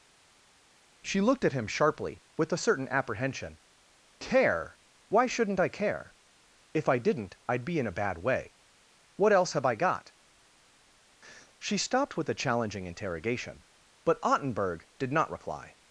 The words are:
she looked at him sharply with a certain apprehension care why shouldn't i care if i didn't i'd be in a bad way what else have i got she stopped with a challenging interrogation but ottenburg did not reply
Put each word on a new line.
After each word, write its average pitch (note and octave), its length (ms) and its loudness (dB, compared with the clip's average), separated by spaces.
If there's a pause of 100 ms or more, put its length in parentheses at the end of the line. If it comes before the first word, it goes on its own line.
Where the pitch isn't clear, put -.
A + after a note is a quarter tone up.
(1040)
she - 180 -2
looked B3 220 2
at D#3 100 4
him A#2 140 -2
sharply C3 540 0 (160)
with E3 160 0
a E3+ 40 -2
certain C#3 300 0
apprehension A#2+ 720 -4 (600)
care A2+ 580 2 (320)
why A#3 160 4
shouldn't G#3 340 -2
i E3 80 4
care C#3 460 -4 (600)
if D3+ 140 2
i C3 120 4
didn't A#2+ 360 -2 (120)
i'd B2 180 -2
be E3+ 140 0
in A#2 80 0
a F#2+ 40 -4
bad F#2+ 280 -4
way A2 340 -2 (600)
what G#3 180 4
else F3+ 200 4
have C#3 120 -2
i B2 100 2
got D3 360 -2 (1500)
she - 160 -4
stopped B3+ 400 0
with D3 140 -2
a A#2 40 0
challenging G#2+ 520 -2
interrogation F2 760 -6 (400)
but E3 180 2
ottenburg G#2 640 0 (120)
did C3 140 -4
not D3+ 180 2
reply D#2 460 -10 (140)